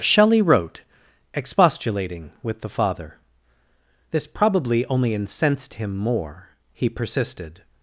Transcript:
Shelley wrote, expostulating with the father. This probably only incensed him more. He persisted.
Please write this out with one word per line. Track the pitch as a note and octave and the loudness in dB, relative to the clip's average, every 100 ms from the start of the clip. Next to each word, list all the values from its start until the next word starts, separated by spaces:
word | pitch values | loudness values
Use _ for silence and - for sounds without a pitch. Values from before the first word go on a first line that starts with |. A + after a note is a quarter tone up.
Shelley | - - G#3+ A3+ | 4 4 6 4
wrote, | F#3 A#2 E2 - _ _ _ _ _ | 6 4 2 -12 _ _ _ _ _
expostulating | D3 B2+ - E3+ - A#2 G2+ F#2 F2 D#2 _ | -8 -2 4 4 4 -4 -4 -4 -8 -12 _
with | A#2+ A2 | -8 -6
the | G#2+ | -8
father. | - G#2 F2 D#2 - _ _ _ _ _ _ _ _ _ | -2 -2 -2 -10 -16 _ _ _ _ _ _ _ _ _
This | D#3+ - | -4 -4
probably | - G#3 F#3+ B2+ A#2 | 0 2 2 2 0
only | B2 C3 B2 | 2 0 0
incensed | G#2 G2+ - D3+ C#3 - | -2 -4 -2 0 0 -6
him | - G#2 | -8 -6
more. | G2 G#2+ A#2 D#2 E2 - _ _ | -4 -2 -2 -4 -12 -20 _ _
He | _ B2 | _ -4
persisted. | A#2 A#2 - A#2+ - E2 D#2 _ _ | -2 -4 -2 -4 -6 -14 -14 _ _